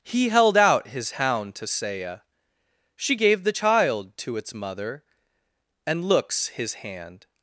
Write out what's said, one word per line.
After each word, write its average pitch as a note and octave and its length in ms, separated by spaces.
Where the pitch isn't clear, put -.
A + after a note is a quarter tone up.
He B3 260
held A3 280
out F#3+ 300
his A#2+ 240
hound A2+ 440
to A2 120
Saya. F#2+ 520
She - 200
gave G#3 300
the G3+ 100
child E3 680
to A#2+ 180
its - 180
mother G#2 500
and E3 180
looks F#3 440
his - 260
hand. F2+ 520